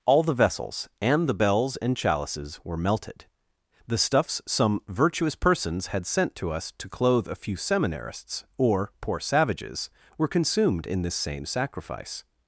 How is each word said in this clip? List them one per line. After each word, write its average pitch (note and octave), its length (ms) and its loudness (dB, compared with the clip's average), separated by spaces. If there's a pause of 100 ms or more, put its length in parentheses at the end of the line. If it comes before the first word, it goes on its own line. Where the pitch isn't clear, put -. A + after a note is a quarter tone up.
All D3 180 6
the D#3 100 2
vessels G2+ 560 2 (120)
and D3 260 4
the A#2+ 80 2
bells G#2+ 420 2
and B2 200 0
chalices D2 640 -2
were E2+ 140 -6
melted; F#2+ 480 -2 (640)
the A#2 100 0
stuffs - 500 0
some G#2+ 400 2
virtuous D3 480 0
persons F#2+ 520 0
had F#2 180 -4
sent - 320 0
to F2 140 -4
us D#2+ 260 -6
to - 120 -12
clothe B2 380 2
a F#2 80 -6
few F#2+ 220 -6
seminarists, E2 880 -4 (120)
or G#2 440 2
poor F2+ 180 -2
savages, G#2+ 680 -2 (280)
were D#3 100 0
consumed D#3+ 580 0
in F#2 180 -2
this F2 120 -4
same C#2+ 300 -6
sacrifice. - 800 -8 (240)